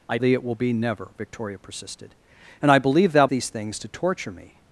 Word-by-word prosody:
"I 115 Hz, -, -1 dB
thee, 125 Hz, +1 st, +3 dB
it 125 Hz, -, -2 dB
will 120 Hz, -1 st, -5 dB
be 125 Hz, +1 st, -2 dB
never," 110 Hz, -5 st, -4 dB
Victoria 105 Hz, -2 st, -10 dB
persisted. -, -, -14 dB, 0.5 s
"And 145 Hz, -, +4 dB
I 140 Hz, -, +9 dB
believe 155 Hz, +8 st, +3 dB
thou 145 Hz, -2 st, +7 dB
these 125 Hz, -4 st, -2 dB
things 105 Hz, -2 st, -8 dB
to 115 Hz, -, -13 dB
torture 170 Hz, -, -4 dB
me." 85 Hz, -, -22 dB
120 Hz, 215 wpm, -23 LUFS, 110-135 Hz, 0.5 s, I